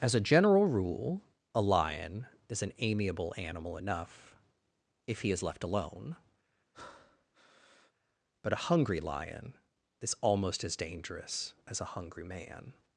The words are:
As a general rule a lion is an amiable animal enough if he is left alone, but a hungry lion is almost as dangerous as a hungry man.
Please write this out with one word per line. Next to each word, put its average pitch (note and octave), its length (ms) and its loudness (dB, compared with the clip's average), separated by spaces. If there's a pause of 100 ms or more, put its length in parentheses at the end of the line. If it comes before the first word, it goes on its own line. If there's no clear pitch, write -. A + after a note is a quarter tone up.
As B2 140 2
a A#2 40 6
general G3 460 8
rule A#2 560 0 (320)
a A#2 80 2
lion E2 640 2 (200)
is A2+ 160 -4
an G2+ 160 -4
amiable G2 580 0
animal E2+ 400 -8
enough E2+ 600 -6 (720)
if A#2 160 -4
he G#2 80 2
is F2+ 100 0
left F2 220 -6
alone, F#2+ 540 -4 (2250)
but G#2+ 120 -2
a - 140 -4
hungry B2+ 340 4
lion D#2+ 520 -8 (460)
is - 220 -4
almost G2+ 420 2
as E2 140 -6
dangerous E2 760 -8 (120)
as - 160 -8
a - 140 -8
hungry E2+ 280 -10
man. - 540 -14 (180)